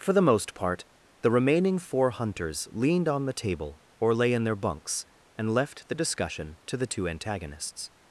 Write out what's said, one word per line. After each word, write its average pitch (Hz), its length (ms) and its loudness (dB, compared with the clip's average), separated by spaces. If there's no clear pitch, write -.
For 190 120 0
the 196 80 6
most 127 340 4
part, 90 300 -2
the 120 80 4
remaining 151 480 4
four 131 320 0
hunters 95 640 -4
leaned 160 360 2
on 139 200 -2
the 131 60 -4
table 78 500 -6
or 113 160 4
lay 120 180 2
in 117 120 0
their 110 100 2
bunks 98 500 -4
and 110 160 -2
left - 360 -2
the - 40 -4
discussion 82 720 -4
to - 100 -6
the 127 120 -4
two 92 200 -4
antagonists. 82 840 -8